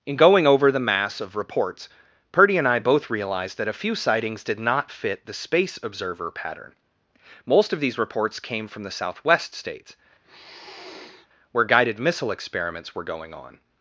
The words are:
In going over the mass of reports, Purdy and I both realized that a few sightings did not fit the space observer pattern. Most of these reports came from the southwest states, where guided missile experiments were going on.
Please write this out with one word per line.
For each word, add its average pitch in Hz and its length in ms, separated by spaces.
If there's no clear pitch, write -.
In 139 120
going 165 320
over 139 240
the 131 80
mass 101 420
of 98 140
reports, 101 520
Purdy 196 260
and 143 100
I 123 120
both 127 320
realized 98 480
that 107 80
a 107 60
few 185 200
sightings 110 500
did 110 160
not 120 320
fit - 380
the 104 60
space - 500
observer 92 480
pattern. - 420
Most 185 280
of 160 80
these 123 180
reports 107 400
came 110 300
from 107 160
the 95 60
southwest - 640
states, - 420
where 113 140
guided 117 340
missile 135 320
experiments 85 640
were 87 80
going 80 300
on. 64 280